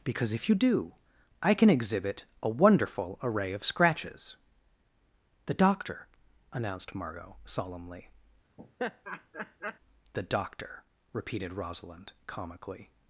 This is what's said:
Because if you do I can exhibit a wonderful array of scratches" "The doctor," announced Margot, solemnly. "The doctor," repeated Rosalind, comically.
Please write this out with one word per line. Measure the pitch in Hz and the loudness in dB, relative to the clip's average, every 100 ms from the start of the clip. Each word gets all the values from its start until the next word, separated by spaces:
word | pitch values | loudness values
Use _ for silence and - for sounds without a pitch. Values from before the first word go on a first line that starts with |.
Because | - - 117 | -4 -2 -2
if | 117 - | 0 2
you | |
do | 196 254 180 85 - _ _ _ _ | 4 4 2 -2 -12 _ _ _ _
I | 170 | 2
can | 214 220 | 8 8
exhibit | 135 110 104 95 - - _ | 8 2 -2 -2 -6 -12 _
a | 113 | -4
wonderful | 117 202 202 - - 90 98 | 6 8 8 4 -2 -6 -4
array | 127 107 95 | -2 -2 -2
of | 101 | -2
scratches" | - - 170 156 - - - - _ _ _ _ _ _ _ _ _ _ - | -4 4 2 2 -8 -6 -8 -8 _ _ _ _ _ _ _ _ _ _ -8
"The | |
doctor," | - 95 98 - 82 - _ _ _ _ | 4 4 4 -6 -10 -14 _ _ _ _
announced | 135 110 92 - | -6 -4 -6 -8
Margot, | 98 82 85 90 - | -8 -8 -10 -16 -14
solemnly. | - - 92 90 87 90 - _ _ _ _ - - _ 240 - 202 - _ - 208 _ 214 - _ _ _ | -4 -2 -2 -10 -12 -16 -18 _ _ _ _ -20 -20 _ -8 -8 -16 -16 _ -14 -14 _ -14 -14 _ _ _
"The | - | -10
doctor," | 95 107 92 - - - _ _ _ | -4 -4 -4 -10 -14 -16 _ _ _
repeated | 113 - 107 92 | -10 -8 -8 -6
Rosalind, | 92 85 87 87 85 95 _ | -6 -8 -8 -12 -18 -20 _
comically. | - - 87 87 - 92 - _ | -12 -10 -10 -10 -12 -12 -16 _